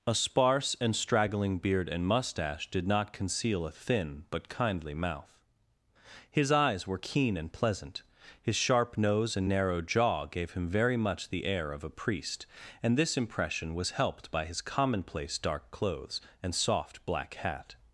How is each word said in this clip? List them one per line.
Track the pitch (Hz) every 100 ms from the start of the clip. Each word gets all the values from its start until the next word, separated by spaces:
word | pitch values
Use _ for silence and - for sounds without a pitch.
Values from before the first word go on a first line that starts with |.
| -
A |
sparse | 113 - - 127 135 - -
and | 120
straggling | 110 - 113 104 101 101 92
beard | 98 95 87
and | 82 90
mustache | 117 123 - 76 73 -
did | 95 90
not | 104 104
conceal | - 95 - 117 98 80
a |
thin | - - 120 78 73 80
but | 82 -
kindly | - 120 92 78
mouth; | 73 87 73 - _ _ _ _ _ _ _ - - -
his | - 139
eyes | 147 143 95 -
were |
keen | 95 - 147 131
and | 90 80
pleasant; | - 113 98 71 - _ _ - -
his | -
sharp | 107 - 123 120 -
nose | 104 104 113 101
and | 95
narrow | 98 95 87
jaw | 82 113 117 82
gave | 73 87 85
him | 92 87
very | 104 120 123
much | 107 87 -
the | 87
air | 90 95 76
of | 73
a | 80
priest, | - - 90 - - - - - -
and | 117 123
this | 160 -
impression | 113 - 82 - 80
was | 82 90
helped | - 120 - -
by | 80
his | 80 87
commonplace | - - 135 107 82 80 71 -
dark | 87 73 -
clothes | - 104 73 - - - _
and | 92
soft | - - 98 73 -
black | - 80 -
hat. | - 92 69 - - -